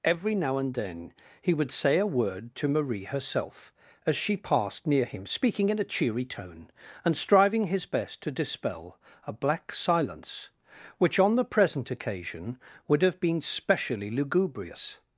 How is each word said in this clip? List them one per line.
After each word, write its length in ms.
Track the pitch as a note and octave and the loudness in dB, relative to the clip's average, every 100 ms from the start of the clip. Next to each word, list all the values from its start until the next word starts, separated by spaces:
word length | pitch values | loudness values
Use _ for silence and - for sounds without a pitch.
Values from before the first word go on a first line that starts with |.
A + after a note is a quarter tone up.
Every 300 | - E3+ G3+ | 2 0 0
now 240 | G#3+ C#3+ C3+ | 0 0 0
and 160 | C3+ | 0
then 400 | B2 G2+ E2+ F2 _ - - | -2 -4 -6 -12 _ -20 -4
he 100 | - | 0
would 180 | D#3 C#3+ | 0 0
say 280 | - C#3+ D#3+ | 0 2 2
a 160 | G#3 | 2
word 400 | C3+ G#2 F#2 A#2 | 2 0 -2 -12
to 120 | - C#3+ | -4 0
Marie 360 | D3+ C#3+ G#2 | 0 0 -4
herself, 680 | G2 C#3 - C3 D#2+ - - _ - _ | -4 -6 -2 -2 -2 -12 -20 _ -20 _
as 140 | - D3 | -2 0
she 180 | - | 0
passed 520 | G#3 - C#3 G2+ - D#3+ | -2 2 2 2 -4 0
near 180 | C#3 | 2
him, 220 | A#2 G2 G2 | 0 -4 -6
speaking 420 | - B3 - G3 | 0 0 2 0
in 80 | G#3+ | 0
a 60 | |
cheery 420 | G3 - C3 A2 | -4 0 0 0
tone 460 | B2+ - F2+ D#2+ D#2+ _ - - | -4 -8 -10 -14 -20 _ -20 -4
and 100 | E3+ | -2
striving 500 | D#3+ - G3 G3+ A3 | -2 4 6 6 2
his 200 | F#3+ F#3 | 0 -2
best 400 | - B2 G#2 - | -2 -2 -2 -6
to 80 | D3+ | -6
dispel 680 | C3+ C#3+ - A2+ E2+ E2+ - - - - | -4 -4 -4 -6 -6 -12 -18 -20 -14 -12
a 60 | |
black 420 | G#2+ C#3 E3 - | -2 -2 -2 -6
silence 760 | - - E3+ A#2+ D#2 - - - _ _ - - _ | -4 2 2 2 -6 -14 -16 -16 _ _ -20 -20 _
which 200 | E3+ - | 2 6
on 160 | G3 | 4
the 80 | A#3 | 4
present 480 | A#3+ - F3+ C#3 B2 | 2 4 4 2 -6
occasion 680 | B2 - F#2+ E2+ E2 G2 B2+ - - - | -6 -4 -6 -8 -8 -8 -10 -14 -20 0
would 140 | D3 | 4
have 180 | F#3 - | 4 2
been 220 | E3+ E3 | 0 0
specially 680 | - - - F3+ - A2 G2+ | -2 -6 0 0 0 -4 -2
lugubrious. 920 | A#2+ C#3 F3 F#3+ B2+ F2 - - - _ | -2 0 0 0 -4 -10 -10 -14 -14 _